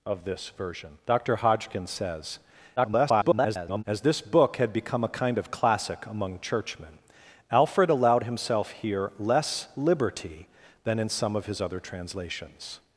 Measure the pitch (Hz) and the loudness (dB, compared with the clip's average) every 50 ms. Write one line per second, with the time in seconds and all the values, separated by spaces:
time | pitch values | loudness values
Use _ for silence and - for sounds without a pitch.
0 | _ 107 101 90 85 98 92 - - - _ - 98 90 82 - - 80 73 _ | _ -4 -6 -4 -4 -6 -6 -6 -8 -14 _ -8 -8 -8 -8 -10 -14 -16 -20 _
1 | _ - 117 120 - - 117 107 - 113 110 107 - - - 101 90 - - - | _ 0 0 2 2 0 -2 4 4 4 4 4 0 -8 -8 -8 -8 -8 -6 -6
2 | 104 90 82 80 78 - - - _ _ _ - - - _ 123 127 107 104 117 | -6 -6 -6 -8 -10 -12 -14 -14 _ _ _ -20 -20 -6 _ 0 0 2 4 2
3 | 143 139 117 107 101 165 175 110 135 110 107 92 87 85 95 107 107 - 104 104 | 4 6 4 4 6 4 4 4 2 0 -2 -4 -4 -4 -6 -6 -2 -4 -4 0
4 | - 147 156 - - 104 104 165 143 120 - - 123 113 101 110 - - - 120 | 2 0 0 0 -4 2 6 6 6 6 4 0 0 0 0 -4 -4 -2 -2 -2
5 | 117 110 - - 127 123 120 107 92 - - - - 117 110 101 - - 87 - | -2 -2 -2 -2 -2 0 0 -2 -4 -6 -4 0 2 2 2 2 -2 -8 -8 -10
6 | - 113 110 104 101 92 92 90 - - - 110 101 - - - 78 76 78 - | -10 -10 -6 -6 -6 -6 -6 -10 -6 -4 -4 -4 -4 -6 -12 -14 -16 -20 -20 -20
7 | _ _ _ - - - - _ _ _ 117 123 147 156 - - 185 170 156 127 | _ _ _ -20 -20 -20 -20 _ _ _ 4 4 4 6 4 4 4 4 4 6
8 | 123 117 120 123 110 117 120 110 - - 120 107 101 - - - - 110 101 98 | 6 6 6 4 2 -2 -6 -6 -2 -2 0 0 -2 -4 -8 -6 -4 -2 -2 -2
9 | 98 101 - - 104 107 123 151 147 - - - - - - 135 139 165 180 147 | -2 -4 -6 -6 0 2 2 2 2 0 -6 -8 -10 -10 -8 -2 0 2 2 2
10 | 123 98 - - - 90 78 78 85 _ _ _ - - _ _ _ 113 113 113 | 0 -2 -2 -6 -12 -12 -14 -16 -18 _ _ _ -20 -20 _ _ _ -2 -2 0
11 | 110 110 - - 120 107 104 107 92 104 101 92 98 87 92 92 - - - 90 | -2 -2 -2 -2 -2 0 0 -2 -4 -4 -4 -4 -4 -4 -4 -8 -10 -10 -12 -10
12 | 87 90 - 98 90 82 - - 87 73 - - - - - - _ _ _ | -10 -10 -8 -10 -8 -8 -10 -10 -12 -14 -16 -18 -16 -16 -16 -18 _ _ _